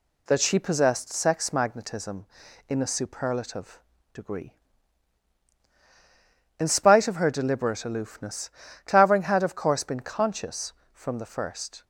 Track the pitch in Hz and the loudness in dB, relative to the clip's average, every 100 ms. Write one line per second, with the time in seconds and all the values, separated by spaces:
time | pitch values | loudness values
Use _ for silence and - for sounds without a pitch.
0 | _ _ - 139 - - - 151 135 123 | _ _ -2 0 2 0 0 2 2 2
1 | - - 160 160 - 143 120 117 - 110 | -6 -2 -2 0 -2 -2 -2 -4 -10 -10
2 | 104 98 92 - - - _ 135 127 - | -8 -12 -14 -20 -20 -20 _ -4 -2 -4
3 | 127 - 127 123 113 104 90 - _ _ | -6 -4 -4 -4 -6 -12 -12 -20 _ _
4 | _ - 107 98 - _ _ _ _ _ | _ -18 -10 -10 -10 _ _ _ _ _
5 | _ _ _ _ _ _ _ _ _ _ | _ _ _ _ _ _ _ _ _ _
6 | _ _ _ _ _ _ 160 - 202 214 | _ _ _ _ _ _ -2 4 8 8
7 | 220 175 170 139 131 131 120 107 120 113 | 6 0 -2 0 -2 0 -2 -4 -6 -6
8 | 107 - 104 - - - - - - 196 | -8 -10 -12 -10 -14 -16 -20 -20 4 6
9 | 196 202 175 190 180 - 160 139 - 131 | 8 6 2 0 0 0 0 0 -2 -8
10 | - - 220 - 85 - - _ _ _ | -6 -2 -2 -2 -10 -10 -12 _ _ _
11 | - 120 110 - 92 - - - | -8 -8 -8 -8 -8 -8 -14 -14